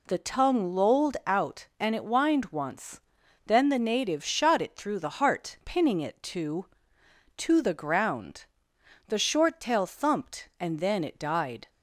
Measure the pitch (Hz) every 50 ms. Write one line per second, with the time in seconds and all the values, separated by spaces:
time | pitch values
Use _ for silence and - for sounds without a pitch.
0 | _ - 190 175 _ - - 254 262 269 262 233 190 175 180 185 196 214 254 277
1 | 302 294 247 - _ - 190 202 170 135 - - - _ _ _ 208 220 220 220
2 | - 208 233 254 285 311 302 277 - - 151 151 139 131 101 - - - - -
3 | _ _ _ _ _ _ _ _ _ - 208 240 277 285 285 254 233 220 233 262
4 | 262 196 160 147 - - - - - 311 226 190 147 - _ - - 202 208 190
5 | - - - - 285 269 175 - - - - _ _ - - 349 349 285 202 165
6 | 147 120 - _ - - - 180 160 147 151 175 196 _ _ _ _ _ _ _
7 | _ _ _ _ _ _ _ - - - 330 330 254 226 160 - 156 147 160 185
8 | 220 208 147 117 92 71 - - - _ _ _ _ _ _ _ _ _ - _
9 | _ - 220 202 - - - 302 320 330 320 _ - - 240 208 185 - - -
10 | - 302 285 165 - _ - - - _ _ _ 175 170 160 151 170 196 214 196
11 | 151 - _ _ 156 147 160 170 156 131 117 107 - _ _ _